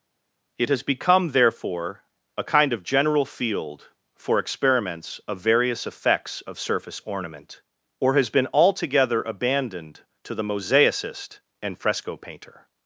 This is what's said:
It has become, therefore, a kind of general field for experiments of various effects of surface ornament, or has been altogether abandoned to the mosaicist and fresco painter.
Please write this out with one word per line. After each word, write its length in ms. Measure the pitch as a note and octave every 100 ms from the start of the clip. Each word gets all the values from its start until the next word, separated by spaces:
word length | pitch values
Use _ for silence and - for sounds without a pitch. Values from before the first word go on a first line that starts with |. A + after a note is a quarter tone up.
| _ _ _ _ _ -
It 120 | A#2+
has 120 | C3+
become, 500 | - C3 - F#3 F3
therefore, 720 | B2+ A#2+ - G#2 F2 F2 G2+ _ _ _ -
a 60 |
kind 280 | - D3+ D3
of 100 | A2+
general 440 | F2 C3+ D3+ D3+ C3
field 600 | - A#2+ G2 D#2 D2+ - _ _
for 240 | _ - A2
experiments 840 | - - C3+ B2+ G2 E2+ - - -
of 120 | G2
various 460 | G2+ A#2 B2 A#2 G#2
effects 560 | - B2+ F#2 - - -
of 140 | F2+
surface 420 | - G2 - - -
ornament, 560 | G2 F2 D2+ D2 - _ _ _ _
or 140 | C3
has 160 | C#3 A#2+
been 180 | C#3 C3
altogether 720 | C#3+ F3+ F#3 D3+ C#3 B2+ A#2
abandoned 760 | A2+ G2 B2 C#3 B2+ F#2 D#2 D2+ _ _
to 120 | -
the 80 | G#2+
mosaicist 960 | G#2 G2+ F#2 C#3 C3 - E2+ - - - _ _
and 180 | G2+ F#2
fresco 380 | A2 G#2 - E2
painter. 480 | F2 D#2+ - - _ _